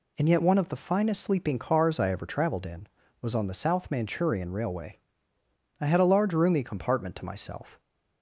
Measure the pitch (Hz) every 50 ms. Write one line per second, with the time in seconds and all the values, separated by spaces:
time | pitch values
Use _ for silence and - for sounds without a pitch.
0 | _ _ _ - 147 160 170 165 165 175 190 196 175 - - - - - 185 196
1 | 214 220 202 - - - 196 185 - 151 135 117 - - 165 156 160 165 160 -
2 | 104 95 95 92 98 - - - 160 165 117 90 95 85 85 85 101 _ _ _
3 | _ _ _ _ - 117 113 113 104 95 - - - 156 180 180 - - 156 127
4 | 113 101 - - 175 165 120 95 87 87 92 104 117 101 90 87 78 85 - _
5 | _ _ _ _ _ _ _ _ _ _ _ _ _ _ _ _ 151 147 165 175
6 | 185 180 190 202 214 202 175 160 165 185 175 147 120 - 110 92 - - 131 123
7 | 95 92 - - - 90 95 - - - - - - - - _ _ _ _ _
8 | _ _ _ _